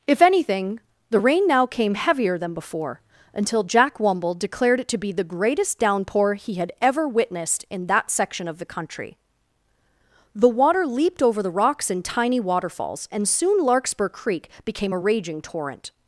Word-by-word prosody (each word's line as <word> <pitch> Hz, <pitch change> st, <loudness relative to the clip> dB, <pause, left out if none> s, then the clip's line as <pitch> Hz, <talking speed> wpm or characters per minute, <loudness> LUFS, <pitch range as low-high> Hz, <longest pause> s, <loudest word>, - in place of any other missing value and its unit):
If 285 Hz, +3 st, +3 dB
anything, 225 Hz, -, +4 dB, 0.3 s
the 220 Hz, -2 st, +4 dB
rain 300 Hz, -, +4 dB
now 260 Hz, -5 st, +5 dB
came 225 Hz, -5 st, -1 dB
heavier 215 Hz, -, +1 dB
than 170 Hz, -1 st, -6 dB
before, 160 Hz, -4 st, -8 dB, 0.3 s
until 210 Hz, +1 st, 0 dB
Jack 240 Hz, +9 st, +4 dB
Wumble 180 Hz, -5 st, 0 dB
declared 245 Hz, +6 st, +1 dB
it 255 Hz, -, -7 dB
to 235 Hz, -, 0 dB
be 205 Hz, -2 st, -5 dB
the 200 Hz, 0 st, -2 dB
greatest 220 Hz, -, -1 dB
downpour 205 Hz, -1 st, +1 dB
he 205 Hz, +1 st, -8 dB
had 175 Hz, -1 st, -4 dB
ever 275 Hz, +5 st, +2 dB
witnessed 180 Hz, -, -1 dB
in 185 Hz, -3 st, -8 dB
that -, -, +2 dB
section 190 Hz, -4 st, -1 dB
of 165 Hz, -1 st, -8 dB
the 170 Hz, -, -11 dB
country. 175 Hz, -3 st, -11 dB, 1.2 s
The 245 Hz, +4 st, +5 dB
water 310 Hz, +10 st, +3 dB
leaped 305 Hz, +6 st, -1 dB
over 225 Hz, -4 st, +3 dB
the 185 Hz, -, -3 dB
rocks 235 Hz, +7 st, +1 dB
in 180 Hz, -1 st, -3 dB
tiny 240 Hz, +6 st, 0 dB
waterfalls, 180 Hz, -4 st, -4 dB
and 205 Hz, -1 st, -2 dB
soon 360 Hz, -, +3 dB
Larkspur 245 Hz, -6 st, +1 dB
Creek 165 Hz, -, -6 dB
became 205 Hz, -3 st, -4 dB
a 185 Hz, -, -2 dB
raging 180 Hz, -4 st, -2 dB
torrent. 145 Hz, -6 st, -9 dB
210 Hz, 170 wpm, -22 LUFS, 180-255 Hz, 1.2 s, now